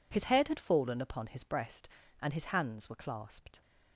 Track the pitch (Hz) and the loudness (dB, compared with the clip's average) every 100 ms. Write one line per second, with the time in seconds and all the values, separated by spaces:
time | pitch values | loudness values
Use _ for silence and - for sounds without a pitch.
0 | _ 214 - 254 294 311 - 165 123 120 | _ -2 6 6 6 -2 4 4 4 -4
1 | 131 - 110 131 - - 117 - - - | -4 -6 -6 -8 -4 -2 -2 -8 -12 -20
2 | - - 147 151 - 185 135 110 - - | -20 -6 -4 -2 0 0 0 -6 -10 -10
3 | - 113 107 - - - _ _ _ | -6 -6 -8 -12 -16 -20 _ _ _